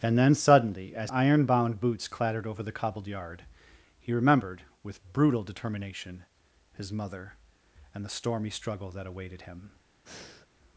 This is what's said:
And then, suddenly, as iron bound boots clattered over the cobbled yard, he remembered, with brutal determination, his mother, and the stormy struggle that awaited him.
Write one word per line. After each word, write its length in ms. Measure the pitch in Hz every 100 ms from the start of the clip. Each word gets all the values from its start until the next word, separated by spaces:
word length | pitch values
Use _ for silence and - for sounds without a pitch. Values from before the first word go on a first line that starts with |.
And 140 | 117 117
then, 160 | 131
suddenly, 600 | 147 - 139 113 95 95
as 160 | 113 107
iron 400 | 127 135 151 131
bound 340 | 123 117 104
boots 260 | 120 110 -
clattered 400 | - 113 110 110
over 160 | 104
the 100 | 104
cobbled 360 | - 113 104 101
yard, 360 | 98 85 85 - - - - _ _
he 140 | -
remembered, 500 | 120 127 143 95 92 - _
with 160 | 101 - 92
brutal 280 | 107 151 120
determination, 840 | 98 98 117 104 98 95 95 90 90 _ _ _ _
his 180 | - 98
mother, 420 | 107 104 92 98 - _ _ _ - -
and 100 | 104
the 60 | 101
stormy 400 | - 120 117 107
struggle 400 | - - 104 95
that 140 | 95 92
awaited 360 | 90 92 90
him. 280 | - 87 101 _ _ _ - - - - _ _ _